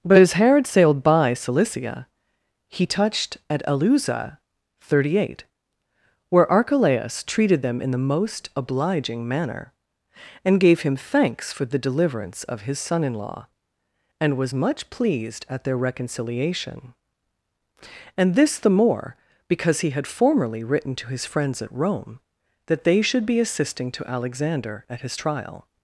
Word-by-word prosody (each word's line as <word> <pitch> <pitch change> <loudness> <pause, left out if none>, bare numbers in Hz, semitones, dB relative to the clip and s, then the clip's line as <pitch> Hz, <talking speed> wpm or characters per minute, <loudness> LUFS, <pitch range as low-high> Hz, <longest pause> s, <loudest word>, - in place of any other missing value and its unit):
But 195 +1 +8
as 185 -2 +9
Herod 255 +9 +6
sailed 155 - +5
by 155 -6 +5
Cilicia, 155 - -2 0.6
he 180 -2 -2
touched 205 +3 0
at 150 -1 -2
Eleusa, 200 - 0 0.4
thirty 145 +4 +1
eight 205 - -3 0.8
where 175 -2 +6
Archelaus 190 - +2
treated 195 - +2
them 125 -2 -3
in 130 - -4
the 125 - -1
most 145 - -2
obliging 130 -3 -3
manner, 140 +7 -5 0.7
and 190 +1 +4
gave 170 -3 +6
him 140 -3 0
thanks 280 - -1
for 140 - -4
the 140 +2 -3
deliverance 130 - -2
of 120 -3 -9
his 140 +6 -6
son 170 -1 -2
in 130 -5 -3
law, 105 -1 -11 0.7
and 145 -3 +1
was 130 0 -3
much 275 - -3
pleased 120 - -3
at 130 -1 -9
their 130 -2 -2
reconciliation; 125 +2 -5 1.2
and 185 -1 +3
this 305 +3 +4
the 220 - +4
more, 215 +5 +2 0.3
because 170 -3 +1
he 165 -4 -1
had 145 0 -4
formerly 230 - +1
written 135 0 -2
to 120 - -9
his 130 -1 -6
friends 140 -6 -3
at 110 - -9
Rome 135 - -4 0.5
that 160 -1 -1
they 180 +5 +4
should 240 0 +1
be 235 -1 +1
assisting 150 - -2
to - - -8
Alexander 125 -2 -5
at 120 0 -11
his 130 -2 -7
trial. 150 -5 -6
150 Hz, 150 wpm, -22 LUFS, 125-190 Hz, 1.2 s, as